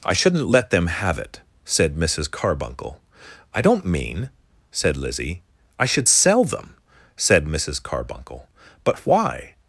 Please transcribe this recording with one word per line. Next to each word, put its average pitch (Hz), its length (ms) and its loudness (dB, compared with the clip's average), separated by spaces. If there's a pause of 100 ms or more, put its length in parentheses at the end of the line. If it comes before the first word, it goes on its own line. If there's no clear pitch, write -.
"I 92 100 0
shouldn't 170 360 2
let 123 220 2
them 85 160 2
have 82 320 -2
it," - 220 -14 (220)
said 78 320 0
Missus 78 320 -4
Carbuncle. - 720 -6 (540)
"I - 80 -2
don't 202 240 4
mean," 80 460 -4 (400)
said 78 260 0
Lizzie. 67 460 -6 (340)
"I 127 80 2
should 131 240 0
sell 214 380 4
them," - 320 -8 (400)
said 82 280 4
Missus 76 360 -4
Carbuncle. - 680 -10 (380)
"But - 200 0
why?" - 500 0 (120)